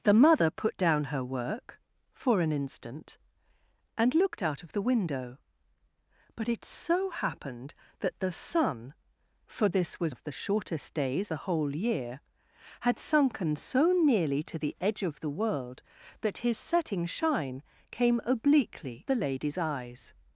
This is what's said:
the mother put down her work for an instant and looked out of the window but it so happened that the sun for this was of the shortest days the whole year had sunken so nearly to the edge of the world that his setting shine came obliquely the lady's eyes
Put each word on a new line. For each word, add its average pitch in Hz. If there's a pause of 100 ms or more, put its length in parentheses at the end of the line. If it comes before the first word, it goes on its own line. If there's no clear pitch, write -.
the 202
mother 240
put -
down 151
her 135
work 127 (320)
for 214
an 160
instant 139 (760)
and 247
looked 359
out 156
of 165
the 202
window 151 (960)
but 226
it 233
so 370
happened 139 (240)
that -
the 185
sun 143 (500)
for -
this 180
was 156
of 127
the 143
shortest -
days 143
the 151
whole 151
year 147 (600)
had 240
sunken 226
so 320
nearly 185
to -
the 151
edge 208
of 170
the 156
world 143 (380)
that -
his 240
setting 196
shine 160 (260)
came 240
obliquely 226
the 269
lady's 143
eyes 131 (220)